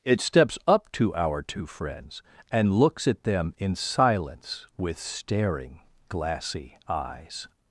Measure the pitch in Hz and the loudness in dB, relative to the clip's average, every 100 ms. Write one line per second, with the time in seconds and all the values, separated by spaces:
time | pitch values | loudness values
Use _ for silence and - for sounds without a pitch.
0 | 131 123 - 175 147 - - 214 _ - | 4 2 4 4 4 2 4 4 _ 0
1 | 110 82 82 73 - - 78 - 76 - | 0 2 -2 -2 -6 -10 -10 -8 -8 -8
2 | 73 - _ - _ 117 104 98 151 - | -14 -18 _ -20 _ 2 4 6 4 4
3 | - 110 - 95 82 - 95 90 - - | -2 0 0 0 -2 -4 -4 -2 -4 2
4 | 131 104 78 - - - - - 90 80 | 4 4 -2 -12 -14 -14 -14 -6 -6 -6
5 | - - - 104 104 76 65 69 _ _ | -10 -12 -4 -2 0 -2 -8 -16 _ _
6 | _ 87 78 78 - 80 64 - - 80 | _ -4 -4 -4 -6 -10 -12 -20 -6 -6
7 | 65 64 78 - - _ _ | -6 -12 -14 -16 -16 _ _